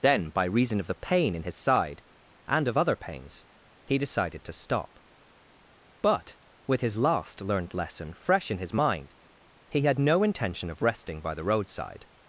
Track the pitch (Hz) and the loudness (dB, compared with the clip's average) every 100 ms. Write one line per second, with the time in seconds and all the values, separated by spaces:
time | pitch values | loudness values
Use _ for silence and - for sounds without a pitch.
0 | 135 131 82 95 90 110 123 104 92 90 | 6 4 2 0 2 2 2 0 -2 -6
1 | - 180 139 85 85 - - 123 78 73 | 0 2 2 -2 -6 -2 2 2 0 -6
2 | - - - - - 147 131 117 170 - | -18 -20 -20 -18 -2 0 2 2 2 0
3 | - 73 69 - - - - - - 135 | -4 -12 -12 -16 -16 -20 -20 -20 -2 0
4 | 139 - 87 78 - - - 117 - - | 0 0 -2 -6 -10 -8 -2 -4 -4 -16
5 | - - - - - - - - - - | -20 -20 -20 -20 -20 -20 -20 -20 -20 0
6 | 202 131 - - - - - 131 120 107 | 2 2 -2 -18 -20 -14 -2 0 0 2
7 | 143 139 - - 98 101 87 92 85 - | 2 2 -2 -8 0 0 0 -4 -4 -4
8 | 78 82 - 190 - 214 90 117 147 85 | -8 -6 2 2 2 -4 -2 0 0 0
9 | 69 - - _ - - - 147 143 131 | -8 -20 -20 _ -20 -20 -4 0 2 4
10 | 143 175 214 - 104 87 87 76 113 110 | 4 4 2 0 -4 -2 -6 0 0 0
11 | - 78 80 78 85 110 98 - 52 50 | -8 -6 -4 -4 0 0 0 -6 -8 -12
12 | - - | -20 -20